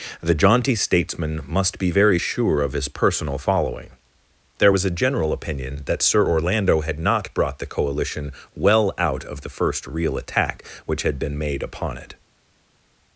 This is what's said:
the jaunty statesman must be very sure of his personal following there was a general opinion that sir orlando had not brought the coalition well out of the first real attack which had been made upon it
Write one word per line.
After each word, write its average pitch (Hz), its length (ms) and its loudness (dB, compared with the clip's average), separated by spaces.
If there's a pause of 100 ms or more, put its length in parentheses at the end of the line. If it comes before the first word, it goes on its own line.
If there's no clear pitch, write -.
(180)
the 82 140 2
jaunty 113 400 4
statesman 80 720 -2
must 90 320 -2
be 90 140 0
very 98 260 4
sure 85 480 0
of 69 100 -2
his 69 140 -2
personal 78 500 -2
following 71 540 -2 (680)
there 101 140 6
was 95 140 2
a 87 120 0
general 104 360 0
opinion 69 520 -6
that 85 180 0
sir 104 240 4
orlando 85 560 2
had 76 180 -4
not 101 360 0
brought 71 240 0
the 71 80 -6
coalition 73 640 -2 (240)
well 101 440 4
out 71 260 0
of 73 160 -10
the - 80 -14
first - 380 -2
real 76 300 -2
attack - 500 -4 (200)
which 78 160 -2
had 69 160 -2
been 73 200 -2
made 71 240 -2
upon - 340 -6
it - 180 -14 (1000)